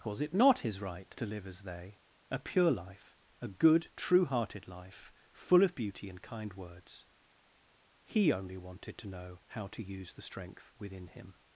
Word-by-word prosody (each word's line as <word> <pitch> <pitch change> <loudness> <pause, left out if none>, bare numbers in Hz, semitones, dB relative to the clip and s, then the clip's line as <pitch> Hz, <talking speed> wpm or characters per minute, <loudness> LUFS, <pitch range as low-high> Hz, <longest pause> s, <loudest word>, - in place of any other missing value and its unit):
Was 105 -2 -5
it 150 +2 -3
not 255 +7 +7
his 105 -4 -4
right 95 -1 -8
to 120 - -5
live 105 -2 -7
as 95 0 -10
they, 95 +1 -11 0.3
a - - -1
pure 175 -2 +3
life, 100 -2 -7 0.2
a - - -6
good, 160 - +5
true 180 0 +5
hearted 115 - -3
life, 95 +2 -14 0.2
full 180 +1 +5
of 180 -2 +2
beauty 100 -4 -6
and 90 0 -13
kind 110 -3 -8
words? 90 -1 -13 1.0
He 200 -8 +4
only 95 -3 -5
wanted 90 +1 -12
to 110 - -10
know 90 -1 -11
how 105 -2 -7
to 110 - -8
use 95 -2 -9
the - - -15
strength - - -10
within 95 -3 -10
him. 90 0 -16
100 Hz, 180 wpm, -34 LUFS, 95-120 Hz, 1.0 s, not